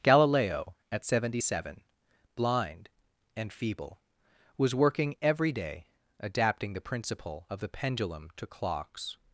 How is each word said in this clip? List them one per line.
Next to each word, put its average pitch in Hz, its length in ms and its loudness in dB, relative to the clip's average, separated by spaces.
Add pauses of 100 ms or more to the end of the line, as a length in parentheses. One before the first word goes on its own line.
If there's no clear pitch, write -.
Galileo 139 680 6 (180)
at 104 140 -4
seventy 120 380 0
seven, - 420 -4 (540)
blind 117 540 -2 (460)
and 107 160 -6
feeble, - 480 -6 (560)
was 127 200 2
working 143 480 2
every 156 280 2
day, 85 340 -6 (340)
adapting 107 540 0
the 110 80 -6
principle 90 680 -8
of 101 120 -8
the 104 80 -6
pendulum 92 640 -4
to - 100 -10
clocks. - 720 -6 (160)